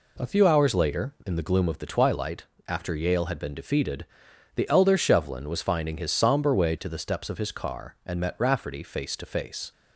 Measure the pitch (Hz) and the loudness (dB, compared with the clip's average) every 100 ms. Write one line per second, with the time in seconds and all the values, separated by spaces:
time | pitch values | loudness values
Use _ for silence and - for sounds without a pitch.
0 | _ - 127 202 190 151 143 92 78 85 | _ -8 -2 4 6 6 4 4 2 0
1 | 123 _ - 85 80 92 90 78 - - | -4 _ -4 -2 2 2 2 -2 -4 2
2 | 131 76 69 87 - _ - 85 - 78 | 2 2 -4 -8 -14 _ -6 -6 -4 -2
3 | 85 90 85 78 76 73 - 147 95 69 | 2 2 0 -4 -6 -8 -2 -2 0 -4
4 | - _ - - _ - 104 151 190 190 | -10 _ -20 -20 _ -4 2 4 4 2
5 | - 98 73 65 73 82 - 85 78 80 | 4 2 2 -8 -4 -4 -2 -2 -2 -4
6 | 80 - 113 143 147 113 82 82 90 80 | -2 2 2 2 2 2 2 0 -6 -8
7 | - 90 - 90 107 - 71 62 57 _ | -4 -6 -4 -6 -6 -4 -6 -6 -12 _
8 | - 87 87 - 123 135 - 71 - - | -6 -4 -4 -2 0 0 -4 -10 -8 -8
9 | 67 - 76 85 69 - - _ _ | -6 -8 -6 -6 -6 -10 -12 _ _